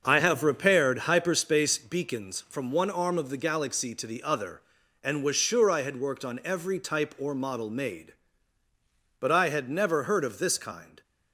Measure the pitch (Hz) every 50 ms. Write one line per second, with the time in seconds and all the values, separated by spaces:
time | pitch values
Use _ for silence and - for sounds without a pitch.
0 | - 127 143 151 151 180 156 127 147 151 131 - - 196 196 170 143 131 123 117
1 | - - 170 175 175 175 160 - - - 156 151 151 135 - - - 107 160 180
2 | 170 - 127 113 101 95 90 - - _ - 147 131 123 135 170 185 202 180 175
3 | 175 180 175 170 147 127 139 131 135 160 156 160 147 123 - - - 120 110 -
4 | - 113 113 117 - 147 156 117 101 90 82 - _ _ _ _ _ _ _ _
5 | - 135 147 147 135 147 135 - - - 214 240 220 196 175 151 127 139 135 123
6 | 135 139 131 - - 127 120 127 - 170 190 175 165 190 190 180 190 - 156 151
7 | 151 147 - - 135 147 143 131 131 135 127 117 113 107 110 131 139 120 92 78
8 | 78 - - _ _ _ _ _ _ _ _ _ _ _ _ _ _ _ _ _
9 | _ _ _ _ 127 127 160 175 185 156 147 151 131 123 143 180 208 180 165 147
10 | 127 - 208 190 143 123 104 - 165 180 - - - 117 90 85 80 - - -
11 | _ _ _ _ _ _